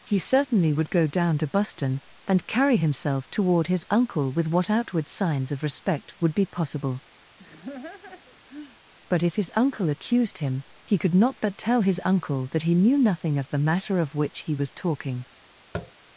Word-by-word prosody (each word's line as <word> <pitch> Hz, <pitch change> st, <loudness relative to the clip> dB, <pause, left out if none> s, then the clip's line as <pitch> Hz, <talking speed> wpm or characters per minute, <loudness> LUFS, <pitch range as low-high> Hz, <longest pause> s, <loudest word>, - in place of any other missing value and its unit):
He 200 Hz, -, +1 dB
certainly 230 Hz, -, +3 dB
would 155 Hz, +1 st, -1 dB
go 170 Hz, -3 st, +2 dB
down 170 Hz, +1 st, 0 dB
to 155 Hz, -, -1 dB
Buston, 140 Hz, -7 st, -1 dB, 0.3 s
and 190 Hz, -2 st, +1 dB
carry 260 Hz, +1 st, +3 dB
himself 140 Hz, -5 st, 0 dB
toward 180 Hz, -5 st, +1 dB
his 180 Hz, -2 st, 0 dB
uncle 195 Hz, -, +1 dB
with 165 Hz, +4 st, -1 dB
what 175 Hz, +3 st, 0 dB
outward 210 Hz, -8 st, -1 dB
signs 150 Hz, -8 st, 0 dB
of 145 Hz, 0 st, -5 dB
respect 150 Hz, +2 st, -2 dB
would 165 Hz, -2 st, +1 dB
be 200 Hz, +4 st, +2 dB
possible. 140 Hz, -7 st, -4 dB, 2.1 s
But 175 Hz, -2 st, +1 dB
if 170 Hz, -1 st, 0 dB
his 205 Hz, -5 st, -1 dB
uncle 220 Hz, -, +1 dB
accused 235 Hz, +10 st, 0 dB
him, 135 Hz, -3 st, -4 dB, 0.2 s
he 200 Hz, -, +2 dB
could 180 Hz, 0 st, -1 dB
not 235 Hz, +8 st, +4 dB
but 205 Hz, -2 st, -3 dB
tell 240 Hz, +1 st, +2 dB
his 190 Hz, -3 st, +1 dB
uncle 150 Hz, -9 st, 0 dB
that 160 Hz, +3 st, -2 dB
he 170 Hz, +1 st, +2 dB
knew 220 Hz, +11 st, +5 dB
nothing 170 Hz, -, +1 dB
of 135 Hz, -1 st, -4 dB
the 145 Hz, -, -3 dB
matter 175 Hz, +6 st, 0 dB
of 160 Hz, -3 st, -2 dB
which 150 Hz, -1 st, -2 dB
he 155 Hz, -, -4 dB
was 140 Hz, -1 st, -2 dB
talking. 135 Hz, -7 st, -5 dB
170 Hz, 175 wpm, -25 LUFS, 145-200 Hz, 2.1 s, knew